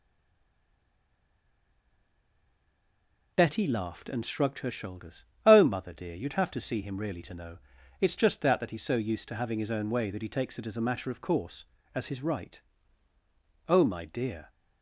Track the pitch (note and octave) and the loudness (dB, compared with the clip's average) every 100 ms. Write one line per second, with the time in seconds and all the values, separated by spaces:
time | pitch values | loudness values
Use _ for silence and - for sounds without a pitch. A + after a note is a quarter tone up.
0 | _ _ _ _ _ _ _ _ _ _ | _ _ _ _ _ _ _ _ _ _
1 | _ _ _ _ _ _ _ _ _ _ | _ _ _ _ _ _ _ _ _ _
2 | _ _ _ _ _ _ _ _ _ _ | _ _ _ _ _ _ _ _ _ _
3 | _ _ _ - E3 - F3+ A2+ F2+ - | _ _ _ 2 4 4 0 0 -2 -8
4 | - C3 A2 - C#3 - B2+ - G2+ F2+ | -6 -6 -6 0 0 0 -6 -6 -10 -12
5 | E2 - - _ - G#3+ D#3 G2 F2+ E2+ | -16 -20 -20 _ 10 10 10 2 -6 -10
6 | F2 E2+ C3+ F#3 F3+ A#2 - A#2 G2 G2 | -10 -6 -4 -2 -2 -2 -4 -4 -4 -6
7 | G#2+ F2 E2+ F2 E2+ E2+ - - - - | -6 -8 -10 -12 -12 -14 -20 -20 -20 -2
8 | F#3 - A3 - C#3+ A#2+ A2+ A2 - B2 | -2 4 2 2 2 2 -2 -8 -2 0
9 | G#2+ A2 - A2 A#2+ A2 G#2+ A2 G#2 A#2+ | 0 -2 -4 -6 -4 -2 -2 -2 0 -2
10 | G#2+ G#2 G#2+ - B2+ - A2+ G#2+ A#2 B2 | -2 -4 -4 -4 -4 -6 -6 -2 -2 -2
11 | C3 A#2+ - D#3+ E2+ - - _ _ - | -6 -8 0 0 -2 -14 -20 _ _ -8
12 | - C3 D3 B2+ F2+ - _ _ _ _ | -6 -6 -4 -4 -6 -16 _ _ _ _
13 | _ _ _ _ _ _ - F3+ C#3 F2 | _ _ _ _ _ _ 2 4 4 0
14 | E2+ - B2+ E2+ - _ _ _ | -6 -4 -4 -6 -14 _ _ _